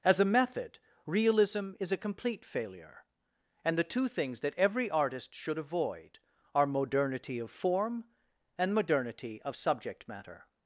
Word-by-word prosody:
As 190 0 +8
a 200 - +7
method 255 - +1 0.3
Realism 210 0 +4
is 195 -1 +3
a 195 - +2
complete 210 +3 -5
failure, 90 -7 -8 0.6
and 165 0 +1
the - - +5
two 255 +8 +1
things 130 - -3
that 145 - -2
every 205 +4 +3
artist 135 - -1
should 155 0 -3
avoid 160 +2 -4 0.4
are 145 0 +5
modernity 135 -2 -1
of 115 -1 -7
form 210 +6 -1 0.5
and 185 +3 +1
modernity 120 - -1
of - - -6
subject - - 0
matter. - - -14
180 Hz, 145 wpm, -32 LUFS, 135-210 Hz, 0.6 s, As